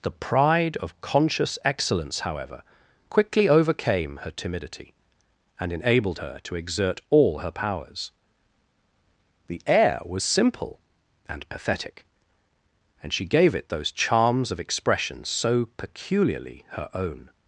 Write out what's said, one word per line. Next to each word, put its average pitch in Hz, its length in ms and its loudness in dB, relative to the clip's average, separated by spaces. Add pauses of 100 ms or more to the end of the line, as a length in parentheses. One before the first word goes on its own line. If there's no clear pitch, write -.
The - 80 -2
pride 160 640 2
of - 240 -8
conscious - 600 2
excellence, 90 580 -2
however, 67 420 -8 (460)
quickly 208 380 2
overcame 107 760 2
her - 80 -8
timidity, - 640 -8 (640)
and 90 120 -4
enabled 101 480 2
her 69 260 -10
to - 120 -8
exert 87 540 -2
all 117 300 6
her 87 120 -6
powers. 95 600 -8 (1400)
The 85 200 -8
air 151 380 4
was 90 180 -4
simple - 600 0 (480)
and - 200 -10
pathetic, - 560 -6 (1000)
and 78 100 -6
she 98 140 -4
gave 151 280 4
it - 140 -6
those 76 240 -4
charms 120 580 2
of 90 80 -4
expression - 680 -2
so 120 440 0 (100)
peculiarly 95 920 -2
her - 240 -8
own. 76 360 -6 (180)